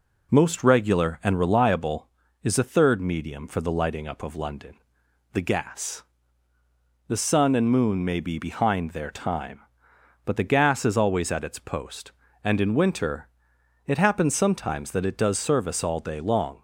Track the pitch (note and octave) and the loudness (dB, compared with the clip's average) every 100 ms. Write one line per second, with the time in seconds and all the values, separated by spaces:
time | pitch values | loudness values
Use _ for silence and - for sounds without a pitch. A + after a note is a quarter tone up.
0 | _ _ _ C3 E3 - B2+ B2+ G#2 F#2 | _ _ _ 4 4 4 4 4 4 2
1 | E2 E2 G#2 F#2 F2 A2 B2 F2 D#2 D#2 | 2 0 0 2 2 4 4 2 -2 -6
2 | _ _ _ _ A2+ A#2 B2 F3 D3 A2 | _ _ _ _ -2 0 0 4 4 2
3 | F2+ E2+ D2+ C#2+ D2+ F2 E2 E2 D#2+ D2+ | -2 -4 -6 -12 -6 -4 -2 0 0 -2
4 | D2+ - D#2+ D#2+ D2+ C#2+ C#2 - _ _ | -4 -10 -10 -6 -8 -8 -16 -20 _ _
5 | _ _ _ G2 F2+ F#2 - - - - | _ _ _ -4 -2 -4 -4 -12 -10 -12
6 | _ _ _ _ _ _ _ _ _ _ | _ _ _ _ _ _ _ _ _ _
7 | - A2+ - D#3+ C#3 C3 A#2 B2+ A#2 F#2+ | -8 -4 0 2 4 4 4 4 2 0
8 | F2+ F2 E2+ D#2+ E2+ - A2+ F#2+ D#2+ D#2+ | -2 -2 -4 -6 -8 0 0 0 -4 -8
9 | D2 - F#2+ E2 C#2 - _ _ _ _ | -10 -6 -4 -4 -6 -16 _ _ _ _
10 | _ _ - - F#2 C#3 C#3+ C3 B2 G#2+ | _ _ -4 -4 0 2 2 2 0 2
11 | G#2 F#2 E2+ E2 D2 - - D#2 B1+ - | 2 0 -2 -4 -6 -12 -8 -8 -8 -16
12 | - _ _ _ G#2 G#2 G2+ A#2 F#3+ - | -18 _ _ _ -2 0 2 2 0 0
13 | D#2+ C#2+ - _ _ _ _ _ - C#3 | -4 -6 -12 _ _ _ _ _ -6 0
14 | G#3 G3+ D#3 - G3+ F#3+ - D2 C#2+ F#2+ | 2 2 0 2 0 0 -4 -4 -4 -2
15 | F#2+ - G#2+ G2 - C#3+ F2 - F2+ E2 | -2 0 0 0 0 0 0 -4 -2 -2
16 | - D2+ E2+ A2+ C#2+ B1+ | -4 -6 0 0 0 -6